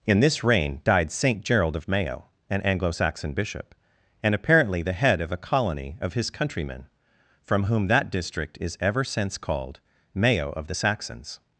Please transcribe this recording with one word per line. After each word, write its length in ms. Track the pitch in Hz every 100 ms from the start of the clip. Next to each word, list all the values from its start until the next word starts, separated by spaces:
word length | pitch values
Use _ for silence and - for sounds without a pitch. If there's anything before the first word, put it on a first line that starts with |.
| -
In 120 | 101
this 240 | 147 -
reign 380 | 113 110 73 69
died 280 | - 95 80
Saint 320 | - 139 107
Gerald 320 | - 117 82
of 120 | 78 82
Mayo, 380 | 95 78 65 - _ _
an 120 | 98
Anglo 300 | 98 95 87
Saxon 440 | 85 85 - 78
Bishop, 420 | 71 - - - - _ _ _ _
and 100 | 107
apparently 480 | 104 - 160 117 90
the 120 | 87
head 280 | 90 131 90
of 120 | 82
a 40 | 90
colony 600 | - 139 107 73 69 80
of 120 | 90
his 180 | 120 -
countrymen, 560 | - 147 - 71 65 67 _ _ _ _ _
from 240 | - 101
whom 240 | 98 113 95
that 240 | 123 -
district 460 | 92 85 - 76 -
is 160 | 87 -
ever 240 | 92 113
since 340 | 135 - 98 -
called 420 | - 73 65 69 _ _ _
"Mayo 380 | 95 120 101 71
of 160 | - 78
the 80 |
Saxons." 680 | 92 107 107 - 60 69 - _